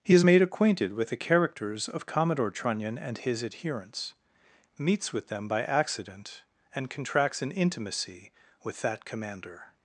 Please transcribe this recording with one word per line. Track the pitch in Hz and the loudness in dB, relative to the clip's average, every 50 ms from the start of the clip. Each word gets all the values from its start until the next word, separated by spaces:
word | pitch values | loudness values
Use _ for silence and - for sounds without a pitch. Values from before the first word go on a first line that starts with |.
| _ | _
He | - | 8
is | 185 175 | 8 10
made | 175 180 180 185 | 10 10 8 8
acquainted | 185 180 - - 214 214 196 - 104 92 104 | 6 4 2 2 4 4 4 2 0 -2 0
with | 110 113 - | -4 -2 -2
the | 123 | -4
Characters | 113 - - 165 175 170 160 - - 110 104 107 107 - - | -8 2 4 4 4 4 2 -2 -6 -6 -6 -6 -6 -8 -8
of | - - - | -8 -10 -10
Commodore | - - 156 165 165 160 139 117 101 | -4 -2 0 0 0 0 0 -2 -2
Trunnion | - - - 123 110 107 107 110 113 135 | -2 -2 -2 -2 -2 -2 -4 -6 -6 -6
and | 156 139 113 - | -8 -10 -10 -6
his | - 131 120 113 | -4 -4 -4 -4
Adherents | 120 110 - - - 160 139 110 92 104 - - - - - _ _ _ _ _ _ _ _ _ _ _ _ - | -4 -8 -10 -8 -6 -6 -6 -6 -8 -12 -12 -12 -12 -12 -14 _ _ _ _ _ _ _ _ _ _ _ _ -4
Meets | 143 165 202 202 - - - | 0 0 0 0 -2 -6 -6
with | 113 - - | -6 -6 -6
them | 110 101 104 107 | -8 -8 -4 -2
by | 107 110 | -2 -2
Accident, | 123 - 135 147 151 - - - 95 98 95 101 101 - - - _ _ _ _ _ _ - | 0 2 2 2 2 0 -4 -8 -10 -12 -14 -16 -18 -18 -18 -20 _ _ _ _ _ _ -8
and | 139 131 127 | -8 -8 -6
contracts | - - 131 - - 147 143 139 - - | -8 -10 -8 -2 0 0 0 0 -2 -6
an | 143 135 | -6 -6
Intimacy | - 190 180 180 - 120 107 98 - - - - 92 90 92 - _ _ _ _ _ _ | 0 2 0 0 0 -2 -8 -8 -6 -8 -8 -8 -12 -18 -20 -20 _ _ _ _ _ _
with | _ 113 98 - | _ -10 -8 -4
that | - 120 110 107 - | -4 -4 -4 -4 -10
Commander. | - - 110 107 104 101 95 - 87 87 87 - - _ _ | -10 -8 -8 -8 -8 -10 -12 -12 -14 -16 -16 -20 -20 _ _